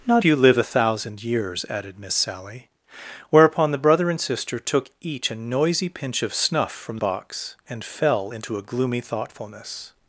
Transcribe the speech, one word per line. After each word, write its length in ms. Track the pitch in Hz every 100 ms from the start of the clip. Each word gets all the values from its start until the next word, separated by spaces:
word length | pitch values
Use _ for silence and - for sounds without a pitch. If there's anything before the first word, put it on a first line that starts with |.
| -
'Not 180 | 233
you 100 | 180
live 240 | 147 127 120
a 60 |
thousand 580 | 113 127 113 110 110 104
years,' 420 | 117 117 98 87 -
added 280 | 107 98 95
Miss 180 | 98 -
Sally. 520 | - 92 95 120 - _ _ - - - -
Whereupon 400 | 156 160 - 156
the 80 | 139
brother 320 | 151 160 175
and 100 | 165
sister 380 | - 120 - 117
took 320 | - 143 - _
each 300 | 165 139 -
a 60 | 110
noisy 520 | 117 131 160 170 180
pinch 340 | - 135 -
of 120 | 110
snuff 380 | - - 160 113
from 260 | - - 110
box, 600 | 104 95 - - - - -
and 140 | 117
fell 480 | - - 156 113 98
into 260 | 113 - 104
a 60 |
gloomy 380 | 104 120 127 120
thoughtfulness. 920 | - 110 120 - 107 104 - - - _